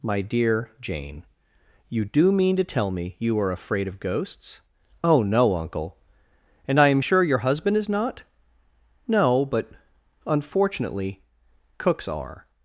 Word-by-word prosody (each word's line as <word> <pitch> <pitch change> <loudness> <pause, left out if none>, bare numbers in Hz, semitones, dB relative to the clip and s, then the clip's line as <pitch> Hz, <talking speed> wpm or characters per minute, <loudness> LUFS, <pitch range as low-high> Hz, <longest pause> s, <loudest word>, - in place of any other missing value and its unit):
"My 105 -3 -1
dear 115 +2 0
Jane, 75 - -8 0.6
you 110 -2 -2
do 150 - +4
mean 185 -1 +3
to 190 - +2
tell 100 - -2
me 90 0 -6
you 115 -2 0
are 95 -2 0
afraid 100 +2 -3
of 95 0 -9
ghosts?" 95 -2 -5 0.4
"Oh 160 -7 +5
no, 110 0 +3
Uncle." 80 -2 -7 0.7
"And 135 +2 +2
I 145 -1 +9
am 135 -1 +4
sure 185 +7 +4
your 135 -7 +2
husband 150 - +1
is 215 0 0
not?" 210 +5 -2 0.8
"No; 140 - +4
but 115 -5 -3 0.6
unfortunately 145 - -2 0.6
cooks - - 0
are." - - -8
120 Hz, 140 wpm, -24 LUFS, 100-165 Hz, 0.8 s, I